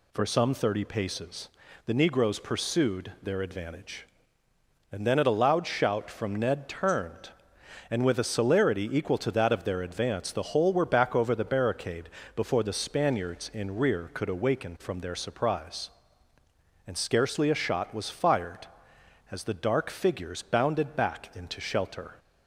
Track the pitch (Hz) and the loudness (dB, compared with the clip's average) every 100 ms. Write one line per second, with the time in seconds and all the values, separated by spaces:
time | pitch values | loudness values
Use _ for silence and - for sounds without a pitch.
0 | _ - 104 - 120 135 113 104 98 110 | _ -2 2 4 2 2 0 0 -2 -2
1 | 95 - 85 - - _ - - - 117 | -4 -6 -10 -14 -16 _ -20 -12 -2 2
2 | 165 131 110 101 - 113 - 175 131 92 | 4 4 2 0 -4 -4 -2 0 2 0
3 | 92 - 101 95 95 90 85 87 - - | -8 -12 -6 -4 -4 -6 -10 -12 -14 -16
4 | - _ _ _ _ _ _ _ _ 98 | -18 _ _ _ _ _ _ _ _ -2
5 | 107 135 135 107 127 165 175 - 117 104 | 2 4 4 6 4 4 0 0 2 0
6 | - - 107 104 117 143 139 - 190 151 | -6 -6 -4 0 0 0 -4 -2 0 0
7 | 85 - - - _ _ - - - 117 | -2 -12 -20 -20 _ _ -20 -20 -4 2
8 | 127 123 113 - 117 180 175 98 107 135 | 4 2 0 2 4 6 4 2 0 -2
9 | - 135 - 104 113 110 101 92 90 87 | 0 0 2 2 4 2 0 -4 -4 -2
10 | 123 95 - - 95 151 175 180 156 123 | -2 -2 -4 -6 0 2 4 2 4 4
11 | 123 127 117 113 104 135 123 - 98 85 | 4 2 2 0 0 2 0 -2 -6 -8
12 | - - - - 110 127 104 - - 143 | -12 -18 -10 -4 2 2 2 -4 -4 0
13 | 147 120 90 87 - 110 98 101 139 90 | 2 2 -4 -8 -10 -6 -6 0 2 2
14 | 85 - 98 92 127 139 92 85 - 92 | -4 -6 -4 0 0 0 -4 -10 -8 -6
15 | 90 87 - - 117 90 80 - - _ | -6 -6 -8 0 0 0 -6 -12 -12 _
16 | _ _ _ _ _ _ _ _ - 92 | _ _ _ _ _ _ _ _ -10 -6
17 | - 117 135 - 151 147 - 90 101 110 | 2 2 2 0 0 0 0 -2 -2 -6
18 | - - 175 113 87 95 - - - - | -8 0 2 2 0 -12 -18 -20 -20 -20
19 | - _ _ 95 - 90 113 127 - - | -20 _ _ -8 -6 -2 2 2 0 0
20 | 190 117 85 90 - 117 139 156 147 - | 0 0 -8 -10 0 2 2 0 -2 0
21 | 104 - - 92 87 - - 107 95 - | 0 -2 -14 -14 -12 -10 -2 -2 -2 -8
22 | 80 - _ _ | -14 -18 _ _